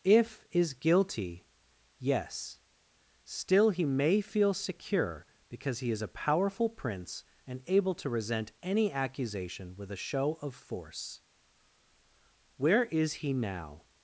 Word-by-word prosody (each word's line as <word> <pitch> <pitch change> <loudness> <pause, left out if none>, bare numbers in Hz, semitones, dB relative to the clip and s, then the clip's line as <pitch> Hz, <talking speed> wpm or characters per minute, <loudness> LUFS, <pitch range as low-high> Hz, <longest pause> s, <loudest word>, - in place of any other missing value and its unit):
"If 220 +3 +6
is 175 -4 +3
guilty, 130 - +2 0.5
yes. - - -2 0.6
Still, 200 +4 +4
he 180 -4 +1
may 145 +9 +4
feel 205 0 +3
secure - - -2 0.2
because 130 -4 -4
he 125 -3 -1
is 110 -1 -2
a 110 - -3
powerful 195 - +1
prince 110 - -6 0.2
and 130 0 -9
able 190 0 +4
to 145 - -5
resent 110 -2 -2
any 205 +3 +2
accusation 105 -9 -4
with 100 -1 -10
a 100 - -5
show 140 - -1
of 145 -3 -6
force. - - -9 1.4
Where 185 - +5
is 160 -8 +1
he 145 -3 -3
now?" 90 - -4
140 Hz, 130 wpm, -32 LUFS, -, 1.4 s, If